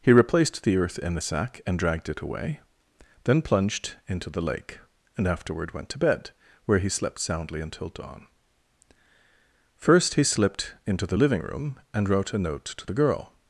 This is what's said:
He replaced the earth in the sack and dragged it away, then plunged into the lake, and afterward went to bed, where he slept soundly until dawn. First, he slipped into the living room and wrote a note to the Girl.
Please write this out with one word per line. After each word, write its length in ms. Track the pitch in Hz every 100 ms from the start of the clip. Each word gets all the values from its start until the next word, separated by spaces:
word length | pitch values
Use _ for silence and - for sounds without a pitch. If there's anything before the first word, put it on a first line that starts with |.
He 120 | -
replaced 500 | 123 120 170 156 -
the 140 | - 95
earth 200 | 87 -
in 160 | 87
the 80 | 85
sack 420 | - 78 98 - -
and 120 | 87
dragged 300 | 85 80 -
it 120 | 76
away, 400 | 73 - 143 151 _ _ _ _ - _
then 180 | - 151
plunged 540 | - 98 101 - - - -
into 240 | 90 -
the 100 | 87
lake, 380 | 82 - - - _ _ _ -
and 100 | 92
afterward 460 | 85 - 82 85
went 160 | 80 -
to 80 | 139
bed, 320 | 160 101 - _ _ _ -
where 120 | 98
he 100 | 98
slept 300 | - - -
soundly 420 | - 82 80 78
until 280 | 80 - 90
dawn. 400 | - - 69 - _ _ _ _ _ _ _ _ _ _ _ _ _ _
First, 400 | _ - 175 -
he 80 | -
slipped 520 | 139 - 101 - - - -
into 200 | 92 90
the 100 |
living 280 | 95 143 98
room 380 | - - 147 131 _
and 160 | 107 98
wrote 240 | 98 95
a 40 | 107
note 280 | 85 71 -
to 200 | - -
the 80 |
Girl. 420 | 104 147 87 - _